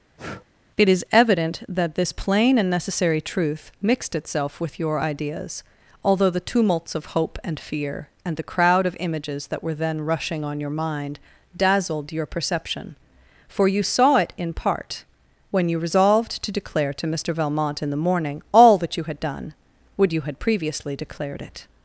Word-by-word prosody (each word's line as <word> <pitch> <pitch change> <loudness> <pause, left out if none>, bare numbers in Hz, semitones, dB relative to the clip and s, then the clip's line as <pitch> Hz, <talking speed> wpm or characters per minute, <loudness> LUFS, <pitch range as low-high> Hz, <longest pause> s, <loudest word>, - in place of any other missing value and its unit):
It 210 -2 +6
is 185 -2 +4
evident 190 -8 +5
that 175 -4 -2
this 180 -5 0
plain 220 +7 +3
and 195 -5 +2
necessary 175 -2 0
truth 155 -2 -4
mixed 225 -3 0
itself 145 -2 -4
with 165 -4 -6
your 155 -2 -1
ideas, 150 -1 -5 0.4
although 195 -1 +4
the 180 0 -3
tumults 180 -7 0
of 160 - -5
hope 160 -1 -2
and 155 -5 -5
fear, 145 0 -6 0.2
and 165 -4 -4
the 160 - -8
crowd 180 +1 +4
of 180 - -4
images 150 -5 -5
that - - -6
were 160 -1 -3
then 160 0 -3
rushing 160 0 -2
on 145 0 -5
your 145 0 -5
mind, 150 -2 -4 0.4
dazzled 175 -6 +1
your 160 -1 -3
perception; 170 +1 -4 0.5
for 200 -2 +2
you 200 +1 +2
saw 255 +8 +5
it - - +3
in 170 -2 -4
part, - - -4 0.5
when 180 -3 +1
you 165 - 0
resolved 195 +7 +3
to 210 - -4
declare 155 -8 -2
to 160 - -6
Mister 165 +1 -2
Valmont 150 -1 -2
in 145 - -2
the 145 - -3
morning 155 -3 -1
all 225 -2 +10
that 170 0 -4
you 165 - -3
had 155 -2 -8
done. 155 0 -6 0.4
Would 195 -4 +3
you 160 - 0
had 145 -2 -8
previously 155 -10 -2
declared 145 -1 -8
it! - - -14
165 Hz, 175 wpm, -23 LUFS, 150-190 Hz, 0.5 s, all